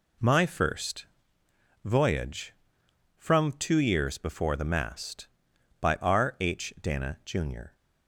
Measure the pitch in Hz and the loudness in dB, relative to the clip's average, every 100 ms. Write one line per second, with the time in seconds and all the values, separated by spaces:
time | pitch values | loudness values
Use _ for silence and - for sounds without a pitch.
0 | _ _ 110 147 175 - 76 - - - | _ _ 4 4 2 2 0 0 -8 -10
1 | - _ _ _ _ _ _ _ 104 123 | -16 _ _ _ _ _ _ _ 0 2
2 | 147 71 62 - - _ _ _ _ _ | 4 0 -4 -10 -14 _ _ _ _ _
3 | _ _ - 160 156 - - 160 135 87 | _ _ 2 2 2 -4 0 2 4 2
4 | 69 - 80 - 80 71 73 82 58 - | 0 -4 -10 -2 -2 0 0 0 -2 -8
5 | - - - _ _ _ _ _ 82 78 | -14 -16 -20 _ _ _ _ _ 0 2
6 | 92 98 131 - 90 - - - 90 69 | 2 2 0 -2 -2 -2 -10 -8 -4 -4
7 | 67 - - 98 76 60 - _ _ _ | -4 -8 -6 -4 -4 -6 -12 _ _ _